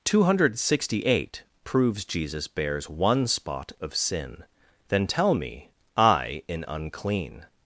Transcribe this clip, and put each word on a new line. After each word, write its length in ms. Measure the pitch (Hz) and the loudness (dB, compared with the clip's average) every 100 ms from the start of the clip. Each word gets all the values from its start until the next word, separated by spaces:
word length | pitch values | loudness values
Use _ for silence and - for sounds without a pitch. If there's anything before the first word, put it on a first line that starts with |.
Two 200 | - 214 | 2 4
hundred 340 | 180 190 147 110 | 4 4 2 2
sixty 440 | - 147 - 107 | -2 0 0 -2
eight 420 | 127 110 65 - - _ | 2 0 -2 -14 -20 _
Proves 420 | - 131 123 101 | -2 2 2 0
Jesus 420 | - 85 76 76 - | -4 -4 -4 -6 -6
bears 420 | - 76 73 73 | -4 -2 -4 -6
one 380 | 76 98 131 120 | 0 2 4 2
spot 440 | - - 69 - - | -2 -4 -8 -10 -10
of 160 | 76 | -8
sin, 500 | - - 90 65 - - _ _ _ _ | -4 -2 -4 -6 -14 -20 _ _ _ _
Then 180 | 98 | 0
tell 300 | 98 - 202 | 2 2 2
me 380 | 127 67 57 - _ _ | 2 -2 -10 -18 _ _
I 460 | - 110 80 60 73 - | 4 6 6 0 -8 -6
'in 180 | 82 80 | -6 -6
unclean. 800 | 78 78 - 101 104 69 53 - _ | -6 -6 -6 -2 -2 -4 -12 -20 _